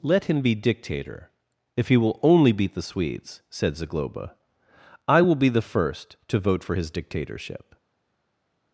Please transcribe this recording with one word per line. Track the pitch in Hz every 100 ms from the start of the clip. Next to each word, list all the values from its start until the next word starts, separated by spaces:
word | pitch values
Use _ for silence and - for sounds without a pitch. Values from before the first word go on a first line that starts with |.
"Let | 143 190
him | - 151
be | 127
dictator | 110 117 107 - 71 67 53 - _ _ _ _ -
if | -
he | 123
will | 110 -
only | 147 170 139
beat | 104 98
the | -
Swedes," | - 98 80 53 - - _
said | - 92 73
Zagloba; | 80 80 65 52 50 _ _ _ _ _ - - -
"I | 151
will | 180 147
be | 135
the | 117 -
first | 110 78 - - - -
to | 110
vote | 98 92
for | -
his | 90 80
dictatorship." | 87 - 87 71 - - - - _ _ _ _ _ _ _ _ _ _